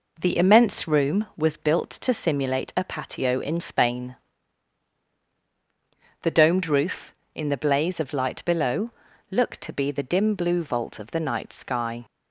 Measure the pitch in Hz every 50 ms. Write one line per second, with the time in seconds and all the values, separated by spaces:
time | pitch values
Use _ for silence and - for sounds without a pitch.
0 | _ _ _ - - 180 - - 180 190 202 233 240 196 - - - 170 151 147
1 | 139 139 165 208 214 - _ - 151 160 - - _ 147 156 175 - _ - -
2 | - - 233 - - 165 147 139 135 127 131 131 - - - - 180 - - 156
3 | 143 - - - 135 127 127 131 - 143 165 170 - - - - 123 120 123 123
4 | 123 127 127 _ _ _ _ _ _ _ _ _ _ _ _ _ _ _ _ _
5 | _ _ _ _ _ _ _ _ _ _ _ _ _ _ _ _ _ _ _ _
6 | _ _ _ _ - 165 135 165 156 160 175 190 180 165 147 139 143 185 - -
7 | - - _ _ _ _ _ - 156 147 143 135 - 147 139 143 156 175 180 -
8 | 147 - - 139 127 131 - - - - 170 170 147 123 123 160 220 233 _ _
9 | _ _ - _ _ _ 185 214 247 - - - - - 143 - 139 139 135 -
10 | 135 - 175 185 214 214 208 180 175 175 175 175 160 - 127 120 110 - - -
11 | 101 - - 165 165 139 120 107 - - - - - - 131 120 120 117 117 120
12 | 117 _ _ _ _ _